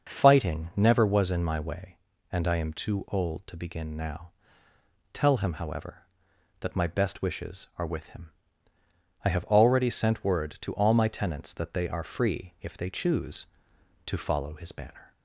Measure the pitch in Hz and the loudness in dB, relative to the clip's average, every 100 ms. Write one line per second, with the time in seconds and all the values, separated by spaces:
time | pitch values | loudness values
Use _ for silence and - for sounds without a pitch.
0 | - - 139 139 92 78 82 - 110 120 | -16 6 8 8 4 -2 -4 4 4 6
1 | 104 101 95 87 82 78 80 82 90 - | 4 4 2 0 0 -2 -4 -8 -12 -20
2 | _ _ _ 90 85 85 80 - - 101 | _ _ _ -2 0 0 -2 -4 -4 -4
3 | - 98 85 80 - 87 87 82 80 78 | -2 -2 -2 -4 -10 -10 -8 -6 -6 -6
4 | 80 76 87 _ _ _ _ _ _ _ | -6 -8 -14 _ _ _ _ _ _ _
5 | _ - 147 127 95 80 80 78 - - | _ 0 2 2 0 -2 -6 -8 -10 -18
6 | _ _ _ _ _ _ 92 95 87 - | _ _ _ _ _ _ -6 -2 -2 0
7 | 98 - 92 - 85 87 - - 82 80 | -2 -2 -4 -4 -10 -10 -12 -8 -6 -6
8 | - - 82 _ _ _ _ _ _ _ | -8 -16 -18 _ _ _ _ _ _ _
9 | _ _ 95 87 - 104 120 127 123 - | _ _ -2 -2 4 6 6 4 2 2
10 | 110 110 101 87 78 - - - 104 117 | 2 0 0 0 -2 -8 -10 0 2 4
11 | 110 - 95 73 - - 85 92 90 85 | 2 -2 -4 -4 -8 -6 -6 -4 -4 -4
12 | 85 - 117 78 92 _ 101 - 92 - | -8 -2 -2 -2 -8 _ -14 -8 -8 -4
13 | 175 127 69 - - _ _ _ _ _ | -2 -2 0 -4 -4 _ _ _ _ _
14 | - 87 - 73 71 76 85 - 67 - | -6 -4 0 -2 -2 -10 -10 -10 -14 -16
15 | - _ | -20 _